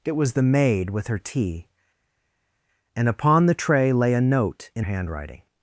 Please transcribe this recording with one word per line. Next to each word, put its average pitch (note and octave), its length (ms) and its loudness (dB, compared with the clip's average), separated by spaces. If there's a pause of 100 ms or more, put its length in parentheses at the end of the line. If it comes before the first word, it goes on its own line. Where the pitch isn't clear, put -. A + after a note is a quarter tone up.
It D#3+ 120 -4
was D3 180 -2
the C3 100 0
maid B2+ 460 2
with G2+ 180 -6
her A2 120 -4
tea, F2 480 -6 (1300)
and A#2+ 140 0
upon D3+ 380 2
the E3+ 80 2
tray C3+ 380 2
lay B2 200 2
a A#2+ 80 2
note B2+ 540 0
in A2+ 100 -4
handwriting. E2 640 -6 (200)